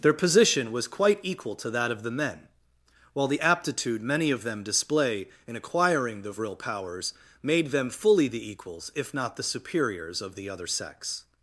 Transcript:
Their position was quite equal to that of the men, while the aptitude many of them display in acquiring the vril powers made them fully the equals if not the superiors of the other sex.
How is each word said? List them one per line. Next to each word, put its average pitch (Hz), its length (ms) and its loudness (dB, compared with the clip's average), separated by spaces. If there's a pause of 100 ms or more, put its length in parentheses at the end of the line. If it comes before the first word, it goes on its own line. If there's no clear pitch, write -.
Their 151 120 6
position 151 580 4
was 117 160 -4
quite 202 340 2
equal 156 340 -6
to - 140 -8
that 120 220 -2
of 107 120 -6
the 117 80 -4
men, 127 360 -6 (640)
while 139 140 0
the 143 140 0
aptitude 147 600 0
many 147 300 2
of 117 120 0
them 110 200 -6
display 110 680 0 (160)
in 117 100 -10
acquiring 135 680 0
the 104 100 -8
vril 101 260 -4
powers 92 580 -6 (300)
made 151 280 2
them 131 200 0
fully 190 380 6
the 113 200 -6
equals 90 460 -12
if 139 180 -6
not 127 240 -4
the 131 60 -6
superiors 98 760 -2
of 95 140 -10
the 98 140 -8
other 90 180 -8
sex. - 580 -8 (180)